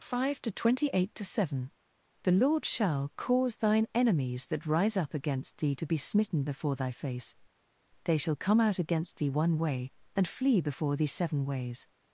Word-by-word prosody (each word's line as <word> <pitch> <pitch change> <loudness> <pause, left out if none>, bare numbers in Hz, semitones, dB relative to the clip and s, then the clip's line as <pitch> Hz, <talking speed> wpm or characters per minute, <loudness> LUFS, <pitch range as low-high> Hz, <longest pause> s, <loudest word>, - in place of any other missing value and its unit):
Five 265 +3 -2
to 230 - -3
twenty 245 +8 +1
eight 190 -7 0
to 205 - -1
seven 140 - +1 0.5
The 180 - +3
LORD 275 - +3
shall 145 - 0
cause 250 -2 +1
thine 220 0 +3
enemies 140 - +2
that 155 0 -4
rise 190 +7 +2
up 155 -6 -2
against 140 -2 -3
thee 145 -2 -1
to 165 - -5
be 160 +1 0
smitten 185 0 +2
before 140 0 -3
thy 130 -1 -3
face: 125 -1 -3 0.7
they 165 -2 +2
shall 150 0 +1
come 210 +9 +3
out 210 -4 +2
against 170 0 0
thee 145 -2 -1
one 155 +3 +1
way, 135 -5 -2 0.2
and 195 -3 +2
flee 260 -7 +2
before 145 -1 -2
thee 150 +1 +1
seven 150 -3 +1
ways. 125 -3 -4
160 Hz, 185 wpm, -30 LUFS, 140-215 Hz, 0.7 s, The